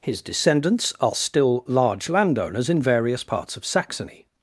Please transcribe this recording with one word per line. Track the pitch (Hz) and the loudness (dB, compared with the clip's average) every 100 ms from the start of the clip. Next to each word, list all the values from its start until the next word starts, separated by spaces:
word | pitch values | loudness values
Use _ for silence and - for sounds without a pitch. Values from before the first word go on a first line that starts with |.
His | - 104 | -6 -8
descendants | - - 170 147 151 233 - - | -6 0 2 4 2 0 -2 0
are | 117 | -2
still | - - 151 135 123 - | 0 -2 2 2 2 0
large | 127 123 98 - | 2 2 0 -2
landowners | 180 196 123 85 98 123 | 0 2 0 -2 -4 0
in | 170 | 0
various | 131 117 117 123 | 2 2 0 -4
parts | - 101 - - | -4 -6 -6 -12
of | |
Saxony. | - - - - 95 - _ _ | -2 -2 -4 -12 -12 -16 _ _